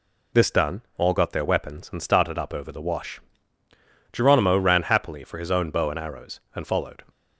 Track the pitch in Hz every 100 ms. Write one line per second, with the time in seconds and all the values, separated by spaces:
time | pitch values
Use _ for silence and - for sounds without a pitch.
0 | _ _ _ 120 110 92 76 98 _ -
1 | 90 90 87 78 76 90 76 73 - 87
2 | - 95 85 80 73 76 71 73 82 82
3 | - - _ _ _ _ _ _ _ _
4 | _ - 127 139 95 95 95 90 - 110
5 | - 76 69 82 85 90 82 85 78 76
6 | 80 64 64 - _ 101 - 95 69 -
7 | - _ _